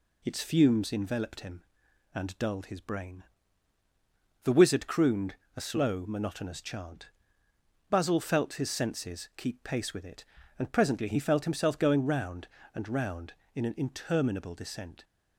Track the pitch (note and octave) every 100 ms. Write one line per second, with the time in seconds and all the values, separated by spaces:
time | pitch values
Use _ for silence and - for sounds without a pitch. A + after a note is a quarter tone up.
0 | _ _ A#2+ - - D#3+ C#3+ A2+ G2+ A2
1 | G2 A#2+ A2 - F#2+ F2+ _ _ _ _
2 | _ G#2 F#2+ F#2 A2+ G2 G2 F#2+ - G2+
3 | F#2 F#2 - _ _ _ _ _ _ _
4 | _ _ _ _ - B2+ F3+ C3+ - -
5 | D3+ G#2 G2 - _ - - - C3+ F#2
6 | F#2 G#2 G#2 - F#2+ F2 - A2 E2+ E2+
7 | - _ _ _ _ _ _ _ _ F#3+
8 | E3+ E3 - D#3 - - C3+ - A#2 -
9 | F2+ F2 - - B2+ A#2+ - B2+ - F#2+
10 | F#2 - - - - - B2 - F3 A2+
11 | G#2 A2 D3+ D3+ D#3+ - D#3+ D3+ D3 C#3+
12 | C3 D3 F#2 F2+ - - - - G#2 C3
13 | A#2 E2+ E2+ - _ - A#2 - C3+ -
14 | - E3 B2+ F#2+ F2+ E2+ - - F2+ -
15 | - _ _